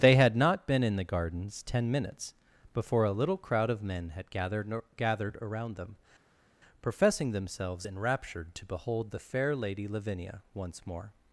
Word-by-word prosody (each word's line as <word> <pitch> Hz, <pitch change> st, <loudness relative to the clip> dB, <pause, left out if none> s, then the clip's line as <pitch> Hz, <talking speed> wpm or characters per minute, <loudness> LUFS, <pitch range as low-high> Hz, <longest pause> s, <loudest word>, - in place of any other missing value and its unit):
They 130 Hz, 0 st, +12 dB
had 125 Hz, -4 st, +9 dB
not 170 Hz, +9 st, +5 dB
been 135 Hz, -2 st, +4 dB
in 110 Hz, -4 st, +3 dB
the 95 Hz, -, 0 dB
Gardens 85 Hz, +3 st, -3 dB
ten 120 Hz, -1 st, 0 dB
minutes 140 Hz, -1 st, -2 dB, 0.4 s
before 115 Hz, 0 st, +3 dB
a 105 Hz, -, +4 dB
little 145 Hz, -, +1 dB
crowd 115 Hz, -10 st, +1 dB
of 110 Hz, -3 st, -1 dB
men 90 Hz, -4 st, -5 dB
had 95 Hz, +7 st, -11 dB
gathered 105 Hz, +2 st, -2 dB, 0.2 s
gathered 110 Hz, -3 st, 0 dB
around 110 Hz, 0 st, -5 dB
them, 95 Hz, +3 st, -11 dB, 0.8 s
professing 195 Hz, -, +4 dB
themselves 95 Hz, -1 st, -5 dB
enraptured 95 Hz, -5 st, -3 dB
to 100 Hz, -, -10 dB
behold 115 Hz, +3 st, -4 dB
the -, -, -6 dB
fair 135 Hz, +3 st, 0 dB
Lady 105 Hz, -4 st, -4 dB
Lavinia 100 Hz, -2 st, -6 dB
once 90 Hz, -4 st, -9 dB
more. 95 Hz, +3 st, -9 dB
105 Hz, 165 wpm, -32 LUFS, 95-120 Hz, 0.8 s, They